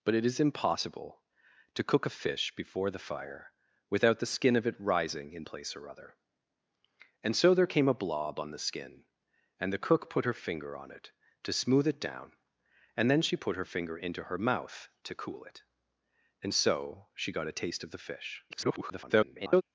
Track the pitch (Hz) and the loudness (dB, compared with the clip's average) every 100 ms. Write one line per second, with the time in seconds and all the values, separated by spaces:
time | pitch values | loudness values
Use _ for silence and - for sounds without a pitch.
0 | - 113 117 127 151 - 92 80 87 - | 2 2 2 2 2 2 0 0 -4 -8
1 | 73 - _ _ _ _ _ - - 143 | -14 -16 _ _ _ _ _ -6 2 2
2 | 135 - - 69 - - - 92 98 92 | 2 -2 -4 -2 -4 -6 -8 -2 -2 -4
3 | - 71 69 71 - _ _ _ _ 101 | -8 -8 -8 -12 -18 _ _ _ _ 4
4 | 117 113 120 - 131 120 117 - 101 87 | 4 4 -2 2 4 6 2 -2 2 2
5 | 82 78 73 82 76 73 71 71 71 67 | 2 -6 -10 -12 -12 -12 -10 -12 -12 -14
6 | 69 _ _ _ _ _ _ _ _ _ | -18 _ _ _ _ _ _ _ _ _
7 | - _ 110 113 175 185 180 156 135 120 | -20 _ -2 6 6 8 6 4 4 2
8 | 92 76 76 76 76 76 - 78 67 67 | 0 -2 -2 -4 -8 -6 -6 -6 -12 -16
9 | _ _ _ _ _ _ 95 98 - 165 | _ _ _ _ _ _ -4 -2 4 2
10 | - 143 123 117 - 80 71 71 69 65 | 4 -2 -2 -4 -6 -6 -6 -10 -12 -18
11 | - _ _ _ - 90 - 135 147 139 | -20 _ _ _ -6 -4 2 4 4 -2
12 | 78 64 64 _ _ _ _ _ _ - | -6 -8 -16 _ _ _ _ _ _ 0
13 | 117 147 160 165 - 90 90 92 85 82 | 4 4 2 -2 -2 -4 -4 -6 -6 -6
14 | 90 87 82 90 117 104 65 - - _ | -6 -6 -6 -2 0 0 -4 -14 -18 _
15 | - - - 65 - - _ _ _ _ | -14 -10 -10 -10 -14 -20 _ _ _ _
16 | _ _ _ _ 101 - 113 78 71 92 | _ _ _ _ -2 2 2 2 -4 -12
17 | - - - 90 78 - 87 - 82 - | -18 -8 -6 -4 -6 -4 -6 -6 -10 -12
18 | - 69 - - _ - - - - 92 | -12 -10 -10 -14 _ -4 -4 -4 -2 -2
19 | - 110 107 - 101 180 - | 4 4 4 -4 2 2 4